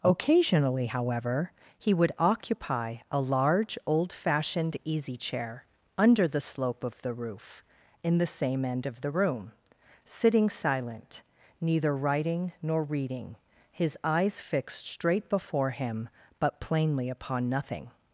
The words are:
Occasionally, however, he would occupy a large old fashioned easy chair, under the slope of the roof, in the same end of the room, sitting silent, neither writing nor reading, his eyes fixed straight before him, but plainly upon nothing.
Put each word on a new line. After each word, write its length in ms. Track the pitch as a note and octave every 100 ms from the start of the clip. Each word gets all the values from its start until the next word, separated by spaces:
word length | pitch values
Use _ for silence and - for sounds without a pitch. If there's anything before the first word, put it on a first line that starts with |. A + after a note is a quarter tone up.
Occasionally, 840 | F3+ F3+ - E4+ E4 E3 C#3 B2+ A#2+
however, 640 | B2 B2 A#2+ A#2+ C3 F3 _ - _
he 160 | -
would 180 | F3+ E3+ -
occupy 800 | E3+ A3 - A3+ - B2+ A2+ A2+ -
a 80 | C#3+
large 580 | C3 C3+ C#3 F3+ A3 - -
old 260 | D#3 F3
fashioned 640 | - F3 D3+ D#3 F3 D#3+ -
easy 340 | D#3 D#3 C#3 B2
chair, 480 | - B2 A#2 B2 _ _ _ -
under 300 | A3 A3 E3+
the 120 | C#3+
slope 440 | - - B2+ -
of 180 | B2 -
the 120 | B2+
roof, 480 | A#2+ A#2 G2 - - _ _ _ _
in 160 | E3+ E3+
the 80 | E3+
same 380 | - C3 C3
end 220 | C3 B2+ C3
of 160 | A#2+
the 100 | C#3+
room, 400 | D#3 G3 B2 G2 _ _ _ _ - -
sitting 420 | - A3+ A3 G#3+
silent, 720 | - D#3 C3+ A#2+ A2+ - - _ _ _ _
neither 360 | E3 D#3+ D3+ C#3
writing 580 | C#3+ D3 D#3 E3+ F3+ -
nor 200 | D#3 D#3+
reading, 540 | D3 D3 C3 B2+ - A2 _ _ _
his 280 | - E3 -
eyes 380 | D#3 D#3+ G3 -
fixed 480 | - C#3+ - - -
straight 400 | - E3+ F#3+ -
before 440 | G3 - D3+ C3+
him, 360 | A#2+ B2 A2+ A2+ _ - _
but 220 | D3 _
plainly 480 | - D#3+ D#3 C#3 B2+
upon 400 | B2+ - B2+ B2
nothing. 400 | C3+ - E2+ A#2+ _ _